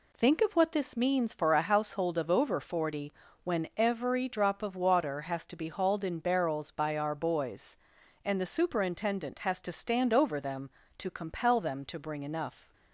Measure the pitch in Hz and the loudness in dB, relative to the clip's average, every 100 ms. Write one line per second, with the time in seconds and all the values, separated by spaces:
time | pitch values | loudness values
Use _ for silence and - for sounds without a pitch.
0 | _ _ 233 320 427 - 330 302 262 233 | _ _ 2 4 4 4 2 2 -4 -2
1 | 254 277 233 - 160 156 165 214 214 - | 0 2 0 0 4 4 4 2 2 -2
2 | 180 170 156 185 285 160 - 170 156 151 | 0 0 2 2 2 -2 -2 -2 -2 -4
3 | 147 _ - _ - 170 160 - 233 226 | -8 _ -20 _ -2 -2 -2 0 0 2
4 | 247 254 254 214 202 196 208 185 185 180 | -2 -2 -2 0 0 0 -6 0 4 4
5 | 156 143 151 170 - 165 165 175 190 202 | 2 -4 -4 -6 -6 -8 -8 0 0 2
6 | 196 165 175 180 170 151 151 - 151 151 | -2 -2 0 2 2 0 -6 -2 -2 0
7 | 151 147 165 160 131 104 - - _ _ | -2 0 0 0 -2 -6 -12 -14 _ _
8 | _ _ - 196 180 - 349 226 185 175 | _ _ -2 -2 -2 0 0 2 -2 0
9 | 214 196 147 - 196 180 - - - 240 | -2 -2 -6 -4 -4 -4 -6 -8 -2 0
10 | 254 233 285 147 139 135 135 _ _ - | 4 4 4 0 -4 -6 -8 _ _ -10
11 | - - 165 - 240 240 165 135 139 165 | -10 -8 -10 0 2 2 0 -4 -8 -10
12 | 147 147 143 160 135 - - _ _ | -8 -6 -4 -4 -6 -8 -20 _ _